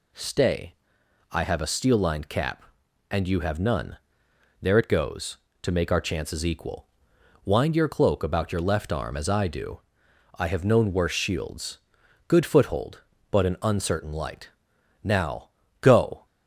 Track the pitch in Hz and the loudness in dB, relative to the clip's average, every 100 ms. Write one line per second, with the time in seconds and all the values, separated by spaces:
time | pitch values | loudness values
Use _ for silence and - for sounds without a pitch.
0 | _ - - - 120 67 - _ _ _ | _ -14 -4 2 2 0 -8 _ _ _
1 | _ _ _ 85 82 82 78 - 131 113 | _ _ _ -4 -2 -2 -2 -2 2 2
2 | 87 78 - - 69 - - _ _ _ | 2 -2 -4 -4 -4 -8 -20 _ _ _
3 | _ 101 92 92 80 78 104 98 50 - | _ -4 0 -2 -2 -2 -2 -2 -4 -14
4 | _ _ _ _ _ _ 92 104 - 90 | _ _ _ _ _ _ 2 2 4 0
5 | 67 - - - _ _ - 87 85 87 | 0 -6 -12 -14 _ _ -2 -2 2 0
6 | - 85 78 80 82 80 - - _ _ | 0 -6 -6 -4 -4 -4 -8 -12 _ _
7 | _ _ _ _ - 104 151 160 156 - | _ _ _ _ 2 2 4 0 -2 2
8 | 131 73 78 82 78 87 87 104 - 78 | 2 2 -2 -2 -2 -2 0 -2 -2 -6
9 | 58 69 85 104 95 67 50 - _ _ | -4 -4 -2 0 0 -4 -10 -12 _ _
10 | _ _ _ - 85 87 98 113 107 90 | _ _ _ -6 -2 -2 2 2 4 0
11 | 85 - - 82 50 - - - _ _ | 0 -2 -2 -4 -6 -10 -12 -14 _ _
12 | _ _ _ 170 - 151 - 71 - - | _ _ _ 2 6 4 4 -4 -8 -14
13 | _ _ _ 101 92 92 107 101 - 82 | _ _ _ 2 2 0 -2 -2 -2 -4
14 | 78 76 71 - - _ _ _ _ _ | -4 -8 -8 -10 -20 _ _ _ _ _
15 | 95 101 80 57 - _ _ _ 135 110 | 0 0 0 -8 -14 _ _ _ 6 6
16 | - - _ _ | 4 -8 _ _